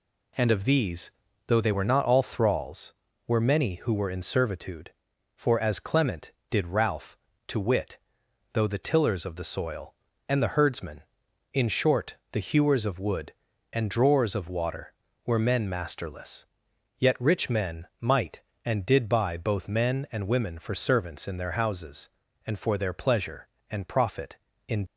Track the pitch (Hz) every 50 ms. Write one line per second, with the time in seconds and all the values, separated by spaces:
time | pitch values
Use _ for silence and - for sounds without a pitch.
0 | _ _ _ _ _ _ _ - 127 117 113 98 98 123 139 139 110 90 87 87
1 | - - _ _ _ _ _ _ _ - 120 117 107 110 101 98 95 107 131 139
2 | - 120 123 135 131 - - - 117 104 92 78 67 67 - - - - _ _
3 | _ _ _ _ _ - 120 113 113 123 143 160 143 101 90 - - 123 110 101
4 | 101 95 92 92 90 - - 131 127 110 98 - - - 87 78 78 - _ _
5 | _ _ _ _ _ _ _ _ - 120 117 110 113 110 104 - _ - - 160
6 | 156 123 87 80 - - _ _ _ _ - 104 87 85 90 107 113 104 82 -
7 | - - - _ _ _ _ _ _ - - 110 95 107 127 101 - _ - _
8 | _ _ _ _ _ _ _ _ _ _ - 113 110 104 101 95 - - - 160
9 | 156 120 98 87 - 90 82 87 85 - - 98 87 82 76 76 69 - _ _
10 | _ _ _ _ _ - 139 139 127 95 - 151 147 143 127 - - 78 76 71
11 | - _ _ _ _ _ _ _ _ _ - 139 123 110 - - - 156 139 113
12 | - - - _ _ _ - - - - - 147 147 147 143 120 104 104 87 90
13 | 95 104 98 82 76 - - _ _ _ _ _ _ _ - 113 110 101 - 117
14 | 127 143 147 139 120 104 - 107 87 90 90 87 82 82 78 - 73 - _ _
15 | _ _ _ _ _ - 117 110 110 120 127 123 107 98 90 90 85 - - -
16 | 85 78 71 - - - - - - _ _ _ _ _ _ _ _ _ _ _
17 | 127 127 127 - 123 135 180 - - - 120 110 98 87 82 82 85 _ _ _
18 | 117 120 135 131 95 80 - - _ _ _ _ _ 123 110 104 92 - 131 139
19 | 120 101 123 113 104 90 85 85 82 107 104 95 - - 104 113 120 123 131 135
20 | 139 - - 107 101 92 120 127 113 92 85 82 - - 98 - - - 131 117
21 | 90 85 78 - - 98 92 90 90 90 85 113 113 110 101 87 87 71 69 -
22 | - - _ _ _ _ _ _ _ - 110 - - 117 104 95 98 92 87 -
23 | - 131 123 104 90 - 73 73 - _ _ _ _ _ - 101 92 - - 135
24 | 123 104 - - 78 - - _ _ _ _ _ _ - 120 104 98 - _